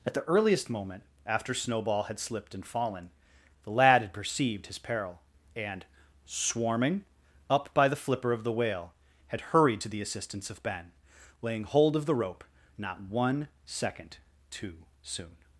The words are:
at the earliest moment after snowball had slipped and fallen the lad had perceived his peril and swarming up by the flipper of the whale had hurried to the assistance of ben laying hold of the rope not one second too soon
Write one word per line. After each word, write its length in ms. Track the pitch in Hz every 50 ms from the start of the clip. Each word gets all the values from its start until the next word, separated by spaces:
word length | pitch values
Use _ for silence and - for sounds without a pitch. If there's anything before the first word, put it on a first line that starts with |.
| _
at 80 | 123 -
the 100 | 139 -
earliest 460 | - 170 208 220 220 196 - - -
moment 340 | 117 104 98 95 92 98 - _ _ _ _
after 280 | 104 110 110 - - 123
snowball 500 | - - 123 117 113 104 113 104 104 104
had 160 | - 110 -
slipped 360 | - - 117 104 - - -
and 100 | 95 95
fallen 460 | - - 120 120 113 101 90 87 90 _ _ _ _ - - _ _ _ _ _
the 80 | 104
lad 300 | 107 120 131 131 127 123
had 120 | 113 95 -
perceived 520 | 104 98 - - - 143 120 107 98 -
his 120 | - - -
peril 420 | - - 120 113 101 90 87 - _ _ _ _ _ - -
and 300 | 113 107 101 95 92 - _ _ - - _ _ _ _
swarming 800 | - - - - - - 117 117 113 113 117 127 143 180 196 - _ _ _ _ _ _ - _ -
up 180 | 135 143 - - _
by 140 | 147 139 139
the 80 | 147
flipper 360 | 139 - - 131 - - 120
of 120 | 120 113 110
the 80 | 117
whale 400 | 110 113 120 110 101 90 85 87 _ _ _ _ _ _ _ _
had 120 | - 113
hurried 420 | - - - 165 156 135 110 98
to 80 | - 110
the 140 | 110 104
assistance 480 | 104 - - 104 - - - 101 - -
of 120 | 107 -
ben 300 | - 110 98 87 85 87 _ _ _ _ - - - - _ _
laying 220 | - 117 113 110 107
hold 320 | - - 151 151 156 151
of 100 | 156 151
the 80 | 156 151
rope 300 | 120 107 92 85 - - _ _ _ _ _ _ -
not 240 | 104 95 92 -
one 460 | 101 95 104 120 123 127 135 143 147 143 _ _ _
second 540 | - - - 123 101 - - 82 80 - - _ _ _ _ _ _
too 240 | - - 113 95 82 82 82 _ _ _
soon 340 | _ - - - 90 82 85 - _ _ _